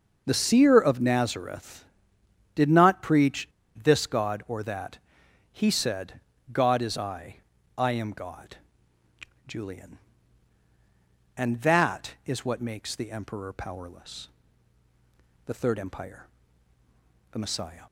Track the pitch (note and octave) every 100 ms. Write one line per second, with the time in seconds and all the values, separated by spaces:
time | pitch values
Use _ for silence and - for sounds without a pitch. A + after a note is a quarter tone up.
0 | _ _ - C3 - A#3 C#4+ A#3+ D3 B2
1 | B2 B2 A#2+ - F2 - - - _ _
2 | _ _ _ _ _ - D3 E3 F3+ F#3+
3 | - D3+ C#3 - - _ _ - B2 D3
4 | - A#2+ G#2 G#2 - A2+ G#2+ G2 F#2 -
5 | _ _ _ _ _ - G#3+ - B2+ F#2+
6 | F#2 - _ _ - A#2+ B2 B2 A#2 -
7 | G2+ F2+ F2+ - _ _ _ - B2+ A#2+
8 | A2 G2 F2+ D2+ - - _ _ _ _
9 | _ _ - _ - A#2 G2 F2+ - -
10 | _ _ _ _ _ _ _ _ _ _
11 | _ _ _ - B2 A#2 D3+ E3+ D#3 G#2+
12 | - - - C3 C3 A2+ A#2+ G#2+ - -
13 | A2 A2 F#2+ G#2+ F#2+ - G2 F#2 F2 F2+
14 | - - - _ _ _ _ _ _ _
15 | _ _ _ _ - - B2+ G#2+ F#2+ -
16 | F#2 - - _ _ _ _ _ _ _
17 | _ _ _ A2 G#2 - E2+ E2 -